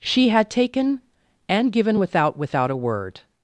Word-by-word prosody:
She 255 -1 +4
had 220 -1 +3
taken 260 +2 -1 0.4
and 225 +7 +2
given 220 -1 +2
without 150 -6 +1
without 130 -3 -2
a 135 - -3
word. 105 -7 -5
215 Hz, 155 wpm, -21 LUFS, -, 0.4 s, She